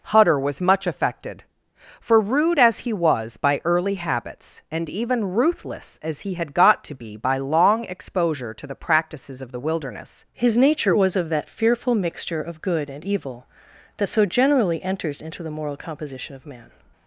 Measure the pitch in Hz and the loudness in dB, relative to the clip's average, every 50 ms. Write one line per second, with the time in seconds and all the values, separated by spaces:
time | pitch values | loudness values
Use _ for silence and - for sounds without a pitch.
0 | _ - - 220 214 180 151 139 135 143 143 - 180 180 190 - - 180 151 - | _ 4 6 6 6 6 4 2 0 -2 -2 0 2 2 2 2 2 -6 -2 0
1 | 151 127 - _ - 113 95 90 _ _ _ _ _ _ _ _ - - - - | -2 -2 -2 _ -12 -12 -12 -12 _ _ _ _ _ _ _ _ -20 -20 -20 -20
2 | - - 226 220 202 202 240 285 311 339 339 302 247 233 226 - - 240 220 180 | 0 4 4 4 4 4 0 2 2 2 4 6 4 4 4 2 -4 -4 -2 2
3 | 170 160 135 113 113 117 - - - 143 147 127 _ 170 175 175 180 196 202 180 | 2 2 2 2 -2 -6 -6 0 0 0 0 0 _ 0 0 2 0 -2 -4 -4
4 | 170 175 131 120 - - - _ - - - - _ _ 165 165 165 160 123 196 | -2 -2 -2 -2 -4 -6 -10 _ -4 -4 -4 -4 _ _ -4 -4 -4 -4 -4 -4
5 | 233 220 254 233 214 185 180 214 262 330 349 - - 131 110 - - - - - | -2 -2 -2 -2 -2 0 0 2 2 2 0 -2 -8 -10 -8 -8 -6 -8 -8 -6
6 | - 165 151 - - 196 185 170 170 147 - 175 180 208 - - - - 143 - | -4 -2 -2 -2 -2 -4 -4 -4 -6 -4 2 4 4 4 4 2 -2 -10 -10 -8
7 | 120 110 104 107 - 127 135 135 135 135 156 165 175 196 214 226 233 - - - | -10 -12 -12 -4 -2 -2 0 0 -2 0 2 4 4 4 4 2 -2 -10 -4 -4
8 | - - _ 185 170 165 151 139 127 110 110 - - 135 135 _ - - 165 156 | -4 -2 _ 0 0 0 0 -2 -6 -8 -8 -10 -10 -12 -12 _ 0 2 2 2
9 | 165 _ 165 127 - - 131 127 135 120 131 123 127 156 160 165 143 127 107 90 | 2 _ -6 -6 -6 -6 -6 -8 -10 -8 -8 -4 -2 -2 -2 -2 -2 -6 -10 -8
10 | - - - - - _ _ - 233 240 208 233 262 294 311 - - 202 208 214 | -8 -6 -8 -8 -10 _ _ 0 2 4 6 6 4 4 4 2 2 2 4 4
11 | 190 190 - 196 170 156 160 151 - - - - 220 226 240 - - 247 240 214 | 2 2 2 -2 -2 0 -2 -4 -4 -6 -6 0 2 2 2 2 0 0 0 0
12 | 180 165 - - - - 170 156 - 165 165 160 - 196 170 160 147 139 135 147 | 0 -2 -2 -4 -6 -4 -4 -4 -4 -6 -10 -6 -4 -2 -2 -2 -2 -4 -8 -8
13 | 160 196 202 175 - 139 120 120 - _ _ _ - - - - - _ _ - | -4 -2 -2 -2 -2 -6 -10 -10 -16 _ _ _ -20 -20 -20 -20 -20 _ _ -4
14 | 208 190 - 226 208 180 - 240 254 285 294 269 214 175 165 - - 190 196 190 | -2 0 2 2 2 2 2 2 4 4 4 2 2 2 0 -2 -2 -4 -4 -2
15 | - 156 143 - 147 160 156 - 165 156 151 156 151 147 143 143 - 170 151 - | -4 -6 -6 -6 -10 -12 -10 -8 -8 -8 -6 -6 -6 -6 -6 -8 -8 -10 -8 -8
16 | 156 139 135 123 - - 143 131 - 160 131 120 113 117 _ _ _ _ _ _ | -8 -10 -10 -12 -12 -12 -14 -16 -14 -16 -16 -16 -18 -20 _ _ _ _ _ _
17 | _ | _